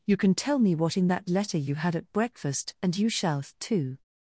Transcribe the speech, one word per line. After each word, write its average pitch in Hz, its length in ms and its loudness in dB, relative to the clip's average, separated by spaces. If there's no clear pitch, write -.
"You 202 120 4
can 190 180 4
tell 277 240 0
me 196 160 4
what 160 220 0
in 180 120 2
that 185 200 -2
letter 190 300 -2
you 143 180 -2
had 165 180 -2
at - 180 -8
breakfast 202 720 -4
and 180 140 0
you 214 140 0
shall 147 340 -2
too!" 135 380 -2